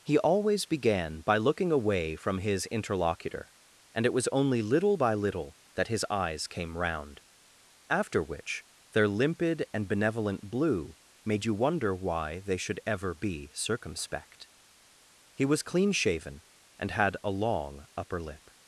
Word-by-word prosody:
He 150 -1 +5
always 200 +6 +4
began 100 - +1
by 105 +5 +5
looking 155 - +2
away 100 - +2
from 95 +3 -2
his 95 -2 0
interlocutor, 100 -7 -2 0.4
and 115 - +1
it 125 - +4
was 130 - +2
only 135 -3 +3
little 165 - +4
by 120 - +3
little 100 -3 -2 0.2
that - - 0
his - - 0
eyes - - -1
came 85 -2 -7
round; 75 -5 -3 0.7
after - - +2
which - - -6 0.3
their 105 -1 +6
limpid 165 - +1
and 105 -3 -3
benevolent 105 -1 0
blue 140 +10 0 0.3
made 105 -1 0
you 115 0 +1
wonder 130 - +2
why 85 -3 -3
they 95 -1 -2
should - - -3
ever 95 -4 -1
be 80 -4 -6
circumspect. - - -5 0.9
He 135 - +2
was 150 +2 +3
clean 190 +3 +3
shaven 80 - 0 0.4
and - - -3
had - - +3
a 105 - -2
long 95 -9 -2
upper 90 - -5
lip. 75 -3 -13
105 Hz, 150 wpm, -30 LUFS, 90-135 Hz, 0.9 s, their